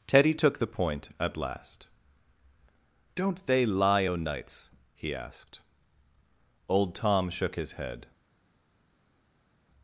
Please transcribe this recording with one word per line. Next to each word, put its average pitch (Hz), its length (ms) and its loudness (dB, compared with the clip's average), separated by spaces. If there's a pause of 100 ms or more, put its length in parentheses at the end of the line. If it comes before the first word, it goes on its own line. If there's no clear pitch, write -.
Teddy 143 260 6
took 156 260 2
the 113 80 0
point 78 420 -4 (100)
at 85 180 -2
last. - 500 -10 (1300)
"Don't 185 300 -2
they 131 200 4
lie 98 400 4
o' 90 120 0
nights?" 76 540 -6 (240)
he 73 200 -6
asked. - 460 -12 (1080)
Old 95 260 2
Tom 95 360 0
shook - 260 -4
his 80 160 -6
head. 62 340 -10 (1800)